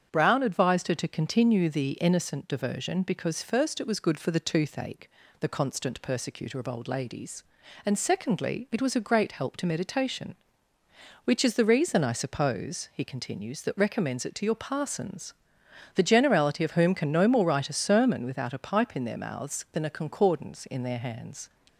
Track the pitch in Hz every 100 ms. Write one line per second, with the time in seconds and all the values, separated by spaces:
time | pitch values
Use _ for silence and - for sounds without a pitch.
0 | _ 160 165 254 247 175 180 180 - 170
1 | 165 - 156 226 233 208 165 147 135 -
2 | 175 180 - 139 - 139 123 131 - 180
3 | 185 185 170 160 - 233 302 - - 214
4 | 165 156 - 165 - 160 151 - - -
5 | - _ - _ 156 - - - 135 113
6 | - 127 - - 120 135 123 120 120 135
7 | 123 - - - _ _ - - - 208
8 | - 359 - 170 - - 247 226 262 247
9 | 208 226 202 - 135 - 175 160 196 269
10 | 262 - 185 175 _ _ _ _ _ -
11 | - - - 247 262 233 214 240 349 208
12 | 127 117 - - 143 113 117 175 - -
13 | 135 127 - 113 104 143 - - 202 -
14 | 151 123 - - 208 226 - 277 285 -
15 | - 180 - _ _ _ _ - - -
16 | 180 226 285 185 147 - 160 175 170 185
17 | 147 160 208 262 170 139 139 143 - 208
18 | 254 127 123 131 123 135 - 202 233 139
19 | 120 113 113 104 139 - - 170 156 -
20 | 156 - 196 160 - - - 135 123 123
21 | 120 113 - - - _ _